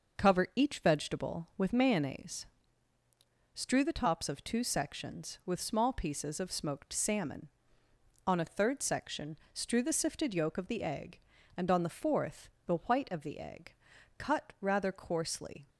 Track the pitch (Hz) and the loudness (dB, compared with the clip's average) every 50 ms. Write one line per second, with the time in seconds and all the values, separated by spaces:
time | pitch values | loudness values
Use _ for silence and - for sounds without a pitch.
0 | _ _ _ - - 196 190 180 - - _ 233 277 294 - - - 175 156 151 | _ _ _ 4 6 6 6 6 2 2 _ 2 2 2 2 2 4 4 4 4
1 | - - 175 147 135 123 - 170 165 _ _ - 190 185 - 240 262 269 233 165 | 2 -4 -4 -4 -4 -4 -4 -6 -8 _ _ -2 0 2 4 4 4 4 4 4
2 | 143 131 - - - - - - - - _ _ _ _ _ _ _ _ _ _ | 2 0 -4 -10 -12 -12 -12 -12 -12 -14 _ _ _ _ _ _ _ _ _ _
3 | _ _ _ _ _ _ _ _ _ _ _ - - - 247 269 285 320 - - | _ _ _ _ _ _ _ _ _ _ _ -12 -2 2 2 4 4 2 0 2
4 | 190 175 165 - - - 143 - - - - 226 247 - - 160 139 - - - | 2 2 2 0 -2 -6 -6 -6 -6 -2 -2 0 0 0 0 0 -2 -2 -6 -10
5 | - - - 175 160 - - - _ 185 180 - - - - 214 226 254 269 - | -10 -10 -10 -10 -12 -12 -14 -10 _ -4 -4 -4 -4 -2 2 2 2 2 0 -2
6 | - 156 143 - - 147 151 - 185 180 - - - 156 143 - - _ - - | -4 -4 -4 -4 -6 -6 -4 -6 -6 -6 -6 -4 -4 -4 -4 -4 -8 _ -4 -2
7 | - - 208 214 180 131 - - - - _ _ _ _ _ _ _ _ _ _ | 0 0 0 0 -2 -4 -8 -10 -14 -16 _ _ _ _ _ _ _ _ _ _
8 | _ _ _ _ _ 185 185 175 160 - - - 202 233 285 - - - 160 139 | _ _ _ _ _ 0 2 2 0 -2 0 2 2 2 2 0 -2 -2 -2 -2
9 | - - - - 147 147 160 - - - _ - - - - 240 247 320 302 - | -2 -8 -10 -8 -8 -10 -10 -12 -16 -14 _ -10 -4 2 2 2 2 2 0 0
10 | - 311 - - 320 262 196 170 156 160 - - 180 - 233 - - 165 139 147 | 0 -2 0 0 -2 0 0 0 0 0 -2 -4 -4 -4 -4 -4 -2 -4 -4 -4
11 | - 175 - _ _ _ _ - - _ - - 180 180 185 180 170 165 - - | -8 -12 -16 _ _ _ _ -20 -20 _ -6 -2 2 4 4 4 4 0 -4 -2
12 | - 311 285 185 131 147 - - - - _ _ _ - 175 165 - - 240 277 | 0 2 2 2 2 0 -6 -12 -20 -20 _ _ _ 0 0 0 4 2 2 2
13 | - - 185 156 - 151 - - 78 78 50 - - - _ _ _ - - - | 2 -2 -6 -6 -6 -8 -10 -8 -10 -12 -12 -14 -18 -20 _ _ _ -20 -20 -20
14 | - _ _ _ - - 302 - - - - _ 196 196 196 202 196 190 185 - | -20 _ _ _ 0 0 0 0 0 -10 -16 _ -2 0 0 2 0 -2 -4 -6
15 | - - 175 165 165 - - - - - - - - _ _ | -6 -2 -2 -2 0 -2 -4 -6 -8 -12 -12 -14 -16 _ _